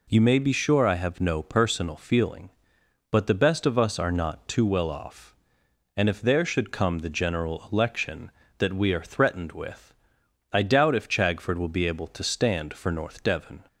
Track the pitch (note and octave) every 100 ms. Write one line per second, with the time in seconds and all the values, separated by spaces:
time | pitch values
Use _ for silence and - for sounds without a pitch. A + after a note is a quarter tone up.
0 | _ A2 A2+ C3+ C#3 B2+ - D3 A#2 F2
1 | F2+ - F2+ D#2+ - A2+ A2+ - F2 D#2
2 | - B2 A2 - G2+ _ _ _ _ _
3 | _ A2 G2+ G2 C#3+ E3 D3 A#2+ A2+ -
4 | F2 F2 D#2+ D#2 - - G#2+ F#2 E2 C#2+
5 | - - - _ _ _ _ _ _ -
6 | G#2 G2 A2+ C#3+ F3 - A2+ - F#2+ E2+
7 | D#2+ D2+ F2 E2+ E2 D#2+ - G#2 A#2+ -
8 | - D#2 E2+ _ _ _ F#2+ F#2+ G2+ F2
9 | - - C3+ F#2 E2 E2 D#2+ - _ _
10 | _ _ _ _ _ G2+ G2+ C3+ D#3 A#2+
11 | - - F2+ E2+ - F2 E2+ E2 E2+ E2
12 | E2 - - - B2 F2 D2+ - F#2 E2
13 | D2+ - - E2 - - - _